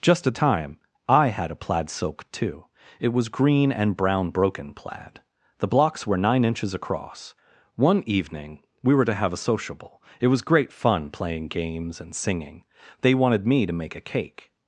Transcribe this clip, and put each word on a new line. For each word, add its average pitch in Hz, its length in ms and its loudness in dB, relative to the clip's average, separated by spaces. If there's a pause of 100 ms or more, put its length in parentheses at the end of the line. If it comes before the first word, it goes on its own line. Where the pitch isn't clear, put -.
Just 175 240 2
at 127 80 2
time, 82 440 0 (300)
I 139 220 4
had 87 220 -4
a 76 40 -8
plaid 82 340 -2
silk - 440 -8
too. 78 320 -6 (340)
It 120 100 0
was 117 200 0
green 143 420 2
and 107 240 0
brown 95 360 0
broken 92 420 0
plaid. - 480 -16 (380)
The 98 100 -2
blocks 143 360 2
were 101 120 0
nine 117 260 2
inches 110 320 -2
across. - 580 -8 (440)
One 170 280 2
evening 78 540 -4 (240)
we 131 100 4
were 135 120 4
to 107 100 0
have 95 180 0
a 87 40 -6
sociable. - 640 -6 (180)
It 120 80 2
was 127 140 4
great 156 320 0
fun 82 380 0
playing 80 360 -6
games 82 540 -6
and 85 120 -16
singing. 82 520 -6 (380)
They 131 120 6
wanted 120 320 2
me 131 200 4
to 85 60 -4
make 82 220 -6
a 82 60 -12
cake. - 500 -8 (160)